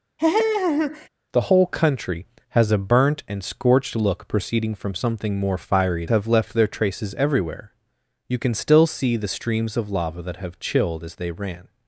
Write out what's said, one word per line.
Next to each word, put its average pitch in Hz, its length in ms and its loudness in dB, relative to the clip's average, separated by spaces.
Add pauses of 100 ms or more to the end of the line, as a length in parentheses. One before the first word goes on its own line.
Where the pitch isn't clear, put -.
(1300)
The - 80 4
whole 185 260 2
country 120 580 -2 (240)
has 113 220 2
a 107 60 4
burnt 123 500 0
and 101 160 -6
scorched - 520 0
look 104 320 0
proceeding 110 480 -2
from 101 180 -6
something 107 460 -2
more 98 180 0
fiery 90 500 0
have 107 180 2
left 113 280 2
their 113 140 4
traces 101 460 -4
everywhere. 110 600 -2 (540)
You 123 100 -4
can 120 160 0
still 156 320 6
see 123 300 -2
the 104 120 -4
streams 113 480 -2
of 104 140 -4
lava 85 340 -2
that 87 140 -6
have 90 220 -10
chilled 85 440 0
as 82 120 -12
they 87 160 -4
ran. 92 360 -8 (200)